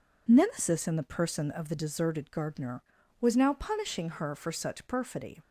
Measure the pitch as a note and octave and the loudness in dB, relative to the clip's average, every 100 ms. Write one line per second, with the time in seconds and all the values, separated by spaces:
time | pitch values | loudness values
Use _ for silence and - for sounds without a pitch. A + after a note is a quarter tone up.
0 | _ _ - A#3+ G4+ - - E3 - A#2+ | _ _ 8 8 8 2 -2 0 0 -2
1 | - - E3+ - - - D#3 D#3 D#3 - | -4 -2 -2 0 -4 -4 -6 -4 -4 -2
2 | E3 D#3+ D3+ - D3+ D3+ B2+ B2 _ _ | -2 -2 -6 -6 -6 -6 -8 -8 _ _
3 | _ _ A#3+ A#3 C4+ C#4+ - G#4+ G4+ - | _ _ 2 4 4 2 -4 -4 -4 -4
4 | E3 D#3 D3 D3 E3 D#3+ C#3+ - - B3+ | -6 -4 -6 -6 -8 -6 -8 -8 -6 -6
5 | B3 - G2+ - _ | -4 -10 -10 -16 _